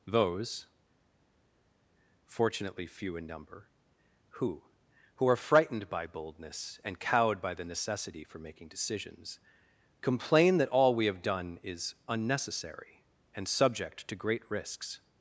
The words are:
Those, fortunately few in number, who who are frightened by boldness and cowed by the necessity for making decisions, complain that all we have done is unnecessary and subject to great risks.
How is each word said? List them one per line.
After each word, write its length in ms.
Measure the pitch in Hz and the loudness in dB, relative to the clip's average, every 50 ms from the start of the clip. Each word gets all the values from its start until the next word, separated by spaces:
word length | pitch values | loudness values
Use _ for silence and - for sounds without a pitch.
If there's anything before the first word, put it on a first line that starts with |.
| _ | _
Those, 600 | - 101 117 107 90 87 95 113 - - - - _ _ _ _ _ _ _ _ _ _ _ _ _ _ _ _ _ _ _ _ _ _ _ _ _ _ _ _ _ _ _ _ | 2 2 2 4 2 0 -4 -6 -8 -10 -12 -14 _ _ _ _ _ _ _ _ _ _ _ _ _ _ _ _ _ _ _ _ _ _ _ _ _ _ _ _ _ _ _ _
fortunately 640 | _ - - 117 110 - - 104 95 - - 87 | _ 0 0 0 2 2 -2 -8 -8 -8 -10 -12
few 300 | 82 - - 107 95 85 | -12 -10 -10 -8 -6 -6
in 80 | 85 82 | -8 -8
number, 440 | 80 82 80 78 _ - 95 101 _ _ _ _ _ _ _ _ _ _ _ _ _ - | -10 -12 -12 -14 _ -20 -20 -20 _ _ _ _ _ _ _ _ _ _ _ _ _ -6
who 340 | - 139 107 82 - _ _ _ _ _ _ _ _ _ _ _ | -4 -4 -4 -4 -6 _ _ _ _ _ _ _ _ _ _ _
who 100 | - 131 | 2 4
are 80 | 127 123 | 4 4
frightened 540 | - - - 151 156 160 - 123 110 101 90 | 4 4 6 8 8 8 6 -4 -8 -6 -6
by 180 | 95 85 82 | -6 -6 -6
boldness 760 | 82 82 80 78 78 78 82 80 76 - - - - - - - | -6 -10 -10 -10 -10 -12 -14 -16 -14 -12 -12 -12 -12 -14 -10 -10
and 160 | 104 90 - | -10 -10 -6
cowed 400 | - - - 120 117 110 104 95 | -2 2 4 4 4 4 0 -2
by 140 | 92 92 90 | -4 -6 -6
the 100 | - 87 | -6 -8
necessity 600 | 85 85 - - - 104 - - 101 85 80 | -8 -8 -6 -4 -4 -4 -6 -6 -10 -12 -12
for 160 | 76 _ - | -16 _ -16
making 320 | 80 80 80 78 - 85 78 | -16 -16 -16 -16 -18 -20 -16
decisions, 720 | - - - - 113 98 - 82 80 82 90 - - _ _ _ _ _ _ _ _ _ _ _ _ _ | -10 -8 -6 -4 -4 -6 -6 -12 -16 -16 -16 -16 -16 _ _ _ _ _ _ _ _ _ _ _ _ _
complain 560 | - 143 127 113 - - 160 156 170 180 185 | 0 0 0 0 2 6 6 8 8 8 6
that 140 | 170 139 - | 6 4 4
all 260 | - 131 135 131 120 | 6 6 6 6 6
we 100 | 113 110 | 4 2
have 160 | 104 95 90 | 2 0 0
done 380 | 92 110 98 92 90 87 85 - | -2 -2 -2 -2 -4 -6 -10 -10
is 340 | - 101 87 85 - - - _ _ | -10 -10 -10 -8 -10 -12 -12 _ _
unnecessary 960 | - 117 113 110 117 135 139 - - - - - 80 - - - - - _ _ _ _ _ _ _ _ | -4 -2 -2 0 0 -2 -2 -4 -8 -8 -10 -10 -10 -12 -14 -16 -20 -20 _ _ _ _ _ _ _ _
and 140 | 104 98 | -8 -6
subject 600 | - - - 135 131 113 104 92 78 - - - | -6 2 2 2 2 2 -2 -6 -6 -8 -14 -12
to 80 | - 110 | -12 -10
great 340 | 90 - 107 113 113 - _ | -6 -2 -2 -2 -2 -4 _
risks. 520 | 107 101 - - - - - - - - _ _ _ _ | -6 -6 -6 -8 -12 -12 -12 -12 -12 -14 _ _ _ _